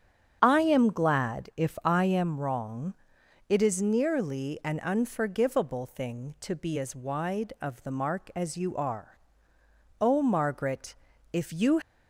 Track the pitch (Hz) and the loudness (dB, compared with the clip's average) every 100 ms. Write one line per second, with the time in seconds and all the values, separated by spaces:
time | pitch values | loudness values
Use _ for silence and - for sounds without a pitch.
0 | _ _ _ _ 240 294 320 285 233 175 | _ _ _ _ 4 6 6 4 4 2
1 | 160 143 120 131 - - 160 - 160 175 | 2 2 0 -6 -10 -2 -2 0 2 2
2 | 190 185 175 143 143 127 107 113 160 - | 4 2 0 -2 -2 -2 -4 -8 -8 -10
3 | _ _ _ _ _ 202 214 185 208 220 | _ _ _ _ _ 2 4 2 2 2
4 | 302 311 165 135 135 151 156 156 165 202 | 2 0 -2 -4 -4 -4 -4 -4 -2 0
5 | 240 - 220 185 254 262 165 127 127 - | -2 -2 -4 0 2 2 -2 -6 -8 -8
6 | 127 117 135 - - 170 170 151 135 135 | -8 -8 -12 -12 -8 -6 -4 -4 -6 -8
7 | 127 143 170 196 220 - 147 120 139 131 | -6 -4 -4 -4 -6 -8 -10 -8 -8 -4
8 | 139 185 - 180 175 175 180 - 139 110 | -2 -4 -6 -6 -6 -4 -4 -2 -4 -4
9 | - _ _ _ _ _ _ _ _ _ | -10 _ _ _ _ _ _ _ _ _
10 | 220 285 277 180 147 135 135 131 - - | 2 4 4 4 2 0 -4 -4 -10 -20
11 | _ _ _ 170 - 160 240 311 - _ | _ _ _ -4 -4 0 2 2 -2 _